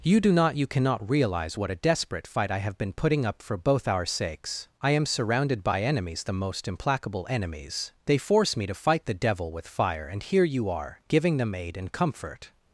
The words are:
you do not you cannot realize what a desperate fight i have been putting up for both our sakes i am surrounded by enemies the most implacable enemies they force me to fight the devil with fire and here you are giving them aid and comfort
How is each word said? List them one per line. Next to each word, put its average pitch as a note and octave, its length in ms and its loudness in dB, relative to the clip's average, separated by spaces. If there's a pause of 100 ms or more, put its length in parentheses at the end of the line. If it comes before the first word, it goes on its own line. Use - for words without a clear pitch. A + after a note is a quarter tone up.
you F#3+ 160 6
do G3+ 140 6
not E3 220 4
you D3 100 2
cannot B2+ 420 0
realize G2 520 0
what G2 140 0
a F#2+ 40 -2
desperate B2 500 -2
fight G2+ 260 -2
i F#2+ 80 -2
have G2 180 -4
been G2 160 -4
putting D3+ 320 0
up G2+ 160 -4
for - 160 -6
both C3+ 280 2
our F#2 200 2
sakes - 640 -6 (120)
i C#3 100 2
am D3+ 140 2
surrounded B2 560 0
by F#2+ 200 0
enemies G2+ 420 -2
the - 80 -4
most F#2+ 380 -4
implacable G2+ 600 -4
enemies E2+ 640 -6 (140)
they D3 120 4
force G3+ 380 2
me G#2+ 120 -2
to G2 60 -6
fight - 340 0
the G#2 120 -4
devil F#2 320 0
with D#2+ 160 -10
fire E2+ 400 -2
and G2+ 160 -8
here F#3+ 220 4
you B2+ 240 0
are D2+ 400 -6
giving D#3 260 4
them A#2 180 0
aid F2 220 -6
and F#2+ 160 -8
comfort - 600 -4 (220)